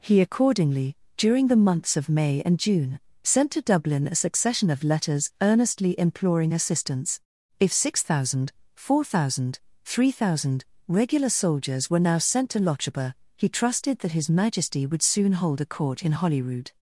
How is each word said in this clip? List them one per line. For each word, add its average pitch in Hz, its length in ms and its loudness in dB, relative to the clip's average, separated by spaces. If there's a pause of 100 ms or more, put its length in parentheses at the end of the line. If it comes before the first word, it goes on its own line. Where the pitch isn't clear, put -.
He 208 160 6
accordingly, 151 760 2 (180)
during 254 320 2
the 240 140 6
months 180 340 2
of 147 140 -2
May 151 340 2
and 175 140 2
June, 147 420 0 (240)
sent 277 280 2
to 320 100 -4
Dublin 147 460 0
a 170 80 -6
succession 196 560 0
of 139 120 -2
letters 151 460 0 (120)
earnestly 202 580 2
imploring 170 540 0
assistance. 156 680 -4 (400)
If 190 120 2
six - 300 -2
thousand, 135 500 -2 (220)
four 294 300 0
thousand, 135 560 -2 (260)
three 254 260 0
thousand, 147 540 -2 (220)
regular 247 420 0
soldiers 139 640 -2
were 170 80 2
now 170 180 2
sent 254 340 0
to 220 80 -2
Lochaber, 139 540 -2 (240)
he 202 100 0
trusted 240 520 -2
that 165 140 -4
his 160 160 -2
Majesty 165 580 0
would 156 160 -2
soon 202 300 2
hold 165 280 -2
a 143 40 -2
court 135 380 -4
in 156 100 0
Holyrood. 131 600 -2 (220)